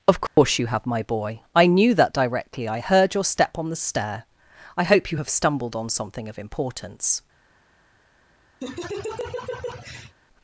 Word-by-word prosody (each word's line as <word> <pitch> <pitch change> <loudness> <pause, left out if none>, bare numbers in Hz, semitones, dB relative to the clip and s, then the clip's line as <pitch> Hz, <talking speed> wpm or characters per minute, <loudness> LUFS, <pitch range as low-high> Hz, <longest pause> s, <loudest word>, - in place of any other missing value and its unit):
"Of 195 -2 +6
course 150 -4 +4
you 120 - -1
have, 110 -2 -3
my 115 -3 -2
boy. 110 0 -5
I 170 +1 +9
knew 200 +7 +6
that - - +4
directly 125 -2 -2
I 110 +1 -4
heard 190 +8 +4
your 200 -1 0
step - - +1
on 160 -1 -5
the 165 - -5
stair. 105 -11 -4 0.5
I 175 - +1
hope 195 0 +4
you 165 - -3
have 150 - -6
stumbled 135 -8 0
on 110 +1 -6
something 110 +1 -4
of 105 - -14
importance." 125 +5 -3
125 Hz, 150 wpm, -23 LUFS, 110-170 Hz, 0.5 s, I